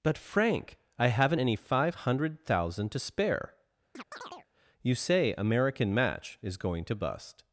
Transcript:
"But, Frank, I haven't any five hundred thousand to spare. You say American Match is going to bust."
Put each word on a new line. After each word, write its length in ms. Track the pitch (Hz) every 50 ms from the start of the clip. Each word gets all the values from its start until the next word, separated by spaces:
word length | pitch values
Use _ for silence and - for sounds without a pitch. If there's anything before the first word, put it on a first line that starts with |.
| -
"But, 140 | 160 -
Frank, 600 | - - - - 202 214 233 180 104 - - - _ _ _ _
I 100 | - 120
haven't 320 | 123 113 120 139 135 170
any 180 | 156 127 123 110
five 380 | - - - 139 127 143 170 170
hundred 500 | - - 127 123 135 156 160 156 - _
thousand 440 | - 104 87 85 85 87 104 104 107
to 80 | - 127
spare. 560 | - - _ - 202 202 127 - - - - _ _ _ _ _ _ _ _ 254 - _ 622 605 494 - 359 - - _ _ _ _ _ _ _
You 140 | - 127 127
say 380 | - - - 175 185 160 113 -
American 560 | - 101 107 113 120 131 135 131 - 123 101 98
Match 440 | 117 127 101 - - - - - _
is 160 | - 98 90
going 280 | - - 92 87 85 85
to 100 | - 117
bust." 480 | 101 90 69 50 - - - - - _ _